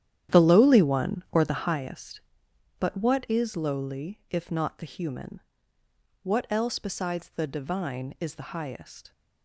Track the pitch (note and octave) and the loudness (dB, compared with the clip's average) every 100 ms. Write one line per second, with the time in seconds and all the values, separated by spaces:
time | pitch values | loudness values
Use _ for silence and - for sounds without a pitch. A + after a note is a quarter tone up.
0 | _ _ _ F3 E3 F3 C#4 B3 D3 C3+ | _ _ _ 6 8 8 8 8 6 2
1 | - F3 - E3 D#3 D3 - D#3 C3 - | -2 -6 -2 0 2 -2 -2 -4 -6 -14
2 | - - _ _ _ _ _ _ F3+ G3 | -16 -20 _ _ _ _ _ _ -4 0
3 | A#3 C4+ - A3+ A#3 E3+ D3+ C#3 C3+ C3+ | 0 0 0 -2 0 -4 -2 -2 -4 -8
4 | D#3 G#3 _ F3 - D#3+ D#3 _ D#3 - | -10 -14 _ -6 -4 -4 -4 _ -14 -8
5 | E3 C3 - - _ _ _ _ _ _ | -8 -6 -12 -16 _ _ _ _ _ _
6 | _ _ F#3 A3 - G#3+ A#3 - G3 - | _ _ -4 -4 -2 -2 -2 -6 -8 -6
7 | F3+ F3 - - D#3 C#3+ C#3 F#3+ D#3+ B2+ | -4 -6 -8 -6 -6 -6 -6 -4 -4 -6
8 | C3 - D#3+ - - E3+ D3 - - - | -10 -8 -10 -8 -10 -8 -8 -10 -16 -20
9 | - _ _ _ | -20 _ _ _